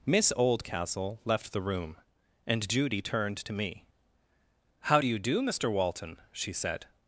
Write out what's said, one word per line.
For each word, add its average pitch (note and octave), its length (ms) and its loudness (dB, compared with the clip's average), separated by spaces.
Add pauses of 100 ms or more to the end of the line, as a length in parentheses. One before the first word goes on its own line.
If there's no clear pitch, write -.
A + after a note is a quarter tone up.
Miss G3+ 320 4
Oldcastle G#2+ 880 0
left A2 280 0
the G#2 80 0
room, F2+ 340 -2 (520)
and A2+ 200 0
Judy A2+ 360 0
turned G#2 340 -2
to - 160 -8
me. G2+ 320 -4 (1040)
"How D3+ 100 6
do C#3 120 4
you A2 100 0
do, C3+ 240 0
Mister - 260 -2
Walton?" F2+ 520 -2 (100)
she - 220 -8
said. - 340 -4 (200)